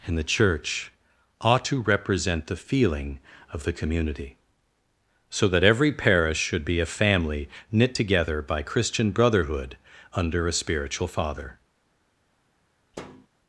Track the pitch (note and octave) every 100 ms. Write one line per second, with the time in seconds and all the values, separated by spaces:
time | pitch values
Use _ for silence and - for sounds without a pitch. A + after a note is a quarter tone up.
0 | - E2 D#2 - G#2 D#2 - - - _
1 | _ _ _ _ A2+ B2 - C3+ G#2+ G2+
2 | - F#2+ F#2 E2+ - F2 - C3+ G#2+ D2
3 | C#2 C2+ - - - E2 D2+ D2 D#2 E2
4 | D#2 D2+ C#2+ _ _ _ _ _ _ _
5 | _ _ _ - G#2 F2 F#2+ A2+ D3+ -
6 | A#2 F2+ D#2+ D#2+ - F2+ D#2 E2+ E2 -
7 | G#2 F#2+ D#2+ D2 C#2+ - - G#2+ B2+ B2+
8 | G#2 F#2 D#2+ D2+ D2+ D#2 D2 B2+ A2 -
9 | G#2+ F#2+ A#2+ G#2 D2 D2 C2 - _ -
10 | - - E2+ E2+ E2+ - - D#2+ C#2 -
11 | F2 - D#2 C#2 C2+ - _ _ _ _
12 | _ _ _ _ _ _ _ _ _ -
13 | - - _ _